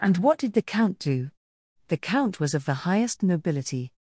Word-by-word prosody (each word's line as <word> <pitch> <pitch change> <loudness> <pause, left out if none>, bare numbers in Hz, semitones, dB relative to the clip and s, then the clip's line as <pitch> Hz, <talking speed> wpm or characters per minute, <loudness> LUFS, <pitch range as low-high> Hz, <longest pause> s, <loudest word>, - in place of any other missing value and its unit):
"And 190 -3 +4
what 290 - +4
did 260 -7 -3
the 220 - +4
count 205 -3 0
do?" 135 -1 -2 0.6
"The - - 0
count 235 - 0
was 150 -1 0
of 150 -3 -1
the 140 -3 -2
highest 215 +5 +1
nobility. 140 -8 -1
180 Hz, 190 wpm, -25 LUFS, 140-215 Hz, 0.6 s, And